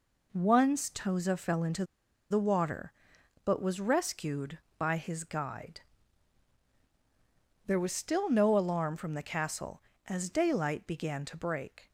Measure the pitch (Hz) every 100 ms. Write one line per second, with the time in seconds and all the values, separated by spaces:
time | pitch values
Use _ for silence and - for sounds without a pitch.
0 | _ _ _ 185 185 240 269 285 - -
1 | 196 185 175 180 - 165 165 165 185 _
2 | _ _ _ 208 208 190 160 104 - _
3 | _ - _ _ - 190 185 185 202 302
4 | - - 156 143 139 165 _ _ 156 165
5 | - 160 160 156 135 117 - - _ _
6 | _ _ _ _ _ _ _ _ _ _
7 | _ _ _ _ _ _ - 190 180 -
8 | - 330 403 220 208 208 180 175 156 156
9 | 165 147 - 170 156 - - - _ _
10 | - 185 180 311 339 247 151 156 - 160
11 | 160 143 147 160 170 156 - - -